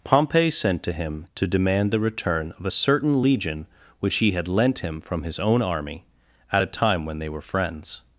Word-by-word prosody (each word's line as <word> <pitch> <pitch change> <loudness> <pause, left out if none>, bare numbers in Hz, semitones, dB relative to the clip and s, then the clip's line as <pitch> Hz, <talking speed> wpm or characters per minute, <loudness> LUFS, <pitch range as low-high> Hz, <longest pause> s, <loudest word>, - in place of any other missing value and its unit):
Pompey 155 +4 +4
sent 95 - 0
to 90 - -3
him 80 0 -7
to - - 0
demand 95 +2 +1
the 110 - +2
return 85 -7 -2
of - - -14
a 95 - 0
certain 140 +5 +3
legion 85 - +1 0.3
which 100 - 0
he 110 -2 +4
had 90 -2 -2
lent 115 +8 +2
him 80 -2 -6
from 85 +1 -6
his 80 -1 -4
own 110 +4 +3
army 75 -9 -4 0.5
at - - +4
a - - 0
time 85 -3 +1
when 80 0 -7
they 80 0 -6
were 75 0 -8
friends. 85 -2 -4
95 Hz, 205 wpm, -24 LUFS, 80-110 Hz, 0.5 s, Pompey